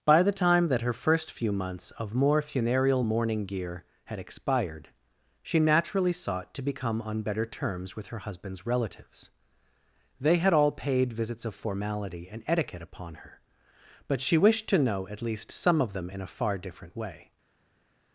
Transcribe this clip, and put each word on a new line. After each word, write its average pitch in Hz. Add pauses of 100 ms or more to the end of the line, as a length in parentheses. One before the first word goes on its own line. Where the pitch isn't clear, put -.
By 160
the 196
time 175
that 123
her 117
first -
few 110
months 92
of 107
more 143
funereal 131
mourning 110
gear 90 (220)
had 104
expired, 92 (540)
she -
naturally 165
sought -
to -
become 123
on 110
better 107
terms 95
with 107
her 117
husband's 95
relatives. - (920)
They 156
had 180
all 147
paid 127
visits 113
of 110
formality 101
and 113
etiquette 151
upon 85
her, - (680)
but 131
she -
wished 202
to 185
know 101
at 104
least 113
some 165
of 107
them 90
in 98
a 92
far 104
different 90
way. 98 (840)